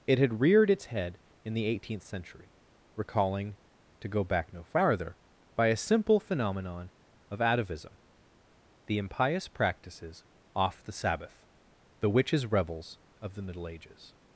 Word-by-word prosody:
It 130 -1 +5
had 120 -5 +3
reared 200 - +8
its 200 - +3
head 100 -5 -5 0.2
in 110 - -6
the 110 -1 -1
eighteenth 110 -2 -4
century, 90 -4 -13 0.4
recalling, 100 +1 -2 0.4
to - - -8
go 105 0 0
back 90 -1 -1
no 85 -1 -14
farther, - - +1 0.4
by 115 0 +4
a 115 0 +3
simple 220 - +4
phenomenon 95 - -4 0.4
of 100 - -9
atavism 115 -9 0 0.9
the 105 - 0
impious 130 - 0
practices 85 -3 -4 0.3
off - - 0
the - - -11
Sabbath, - - -4 0.5
the 105 - +2
witches' 130 +5 +3
revels 85 -7 -2 0.2
of 105 -3 -10
the 105 - -9
Middle 90 -3 -9
Ages. 80 -1 -17
105 Hz, 140 wpm, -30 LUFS, 90-120 Hz, 0.9 s, reared